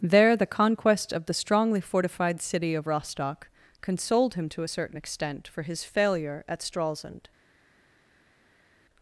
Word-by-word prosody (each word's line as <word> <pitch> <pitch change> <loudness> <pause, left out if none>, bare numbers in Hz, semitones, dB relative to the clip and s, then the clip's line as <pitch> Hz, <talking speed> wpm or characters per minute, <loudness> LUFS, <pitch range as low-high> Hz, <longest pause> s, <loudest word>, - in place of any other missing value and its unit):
There 205 +6 +8
the 200 -4 +1
conquest 215 -1 +3
of 165 - -4
the 175 - -1
strongly 210 +3 +3
fortified 180 -2 -1
city 170 -2 -1
of 155 0 -3
Rostock 150 -1 -4 0.3
consoled 230 +6 +1
him 165 -3 -4
to 165 - -7
a 165 - -5
certain 165 -2 -5
extent 150 -1 -7
for 165 - -9
his 165 0 -6
failure 170 -8 0
at 170 -1 -6
Stralsund. 155 - -5
170 Hz, 140 wpm, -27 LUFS, 155-205 Hz, 0.3 s, There